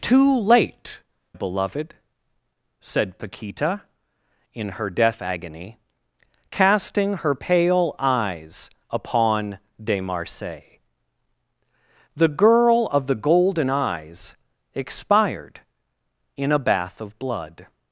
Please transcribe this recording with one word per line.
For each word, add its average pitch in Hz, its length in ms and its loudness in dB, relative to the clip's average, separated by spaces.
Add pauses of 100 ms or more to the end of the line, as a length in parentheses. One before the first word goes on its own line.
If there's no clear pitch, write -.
"Too 269 360 4
late, 208 640 2 (300)
beloved!" 98 600 -4 (840)
said 104 400 -4
Paquita, 127 640 -6 (680)
in 107 180 -6
her 101 200 -4
death 113 320 2
agony, 90 560 -8 (720)
casting 196 680 0
her 143 180 -2
pale 175 680 0
eyes 95 680 -2 (200)
upon 107 680 -2 (240)
De 107 180 0
Marsay. 87 800 -8 (1400)
The 156 140 4
girl 233 600 4
of 139 160 0
the 135 60 0
golden 160 540 2
eyes 87 680 -4 (380)
expired 135 840 -2 (760)
in 139 120 -2
a 151 80 2
bath 98 440 -2
of 104 160 -12
blood. 90 480 -6 (260)